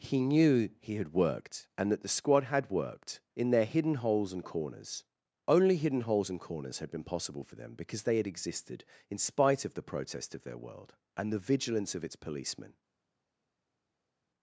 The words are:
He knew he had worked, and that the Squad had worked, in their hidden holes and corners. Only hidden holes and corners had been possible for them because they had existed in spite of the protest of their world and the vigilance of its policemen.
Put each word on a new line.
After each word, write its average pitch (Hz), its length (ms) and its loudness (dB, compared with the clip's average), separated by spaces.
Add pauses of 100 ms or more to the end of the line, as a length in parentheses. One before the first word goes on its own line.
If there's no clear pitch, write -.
He - 180 0
knew 135 500 6 (100)
he 107 160 -6
had 85 180 -4
worked, 80 540 0 (100)
and 101 140 2
that 104 100 2
the - 60 -10
Squad 139 380 4
had 127 260 -2
worked, 71 500 -4 (140)
in 123 160 2
their 113 140 6
hidden 156 300 0
holes 107 380 0
and 90 100 -6
corners. 67 640 -8 (420)
Only 185 300 6
hidden 143 240 0
holes 107 260 2
and 90 120 -6
corners 71 400 -8
had 76 100 -8
been 78 140 -6
possible 78 400 -6
for - 120 -18
them 117 200 -14
because 113 300 -10
they 117 120 2
had 107 100 2
existed - 600 -10 (240)
in 101 80 -6
spite 135 480 2
of - 80 -6
the 85 80 -8
protest 69 520 -8
of 69 80 -12
their 62 140 -10
world 58 380 -16 (240)
and 107 160 -2
the 98 100 -4
vigilance 117 500 0
of 82 100 -6
its 78 120 -10
policemen. 69 600 -10 (1700)